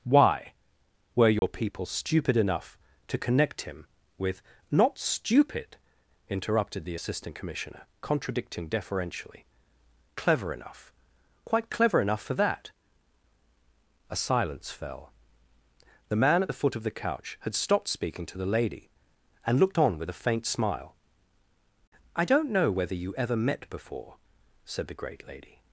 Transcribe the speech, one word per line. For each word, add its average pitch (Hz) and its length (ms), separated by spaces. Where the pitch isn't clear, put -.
"Why? 120 500
Were 117 140
your 104 200
people - 360
stupid - 500
enough 98 440
to - 120
connect 139 420
him 76 240
with," 95 240
"Not 196 260
stupid," - 800
interrupted 101 580
the 87 100
Assistant - 420
Commissioner, - 520
contradicting 120 680
deferentially. - 800
"Clever 117 380
enough, - 400
quite - 260
clever 208 300
enough 104 220
for - 120
that." 160 360
A - 80
silence 92 540
fell. - 420
The 107 80
man 147 260
at - 80
the - 120
foot 139 160
of 110 80
the 110 80
couch - 500
had 110 140
stopped - 320
speaking 85 380
to - 120
the 92 80
lady, 113 440
and 123 140
looked 190 180
on 113 200
with 82 120
a - 140
faint 117 220
smile. 98 520
"I 170 100
don't 277 260
know 180 220
whether 90 240
you 90 180
ever 120 220
met 113 340
before," - 480
said - 240
the - 120
great - 280
lady. - 320